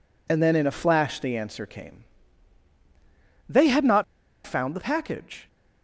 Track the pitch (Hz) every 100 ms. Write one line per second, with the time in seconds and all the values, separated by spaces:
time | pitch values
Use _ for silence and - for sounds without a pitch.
0 | _ _ - 160 160 160 143 - 175 160
1 | 143 - 131 117 104 - 104 - 87 98
2 | - _ _ _ _ _ _ _ _ _
3 | _ _ _ _ - 175 311 262 269 208
4 | - _ _ _ - 139 131 175 - 311
5 | 311 - - - - _ _ _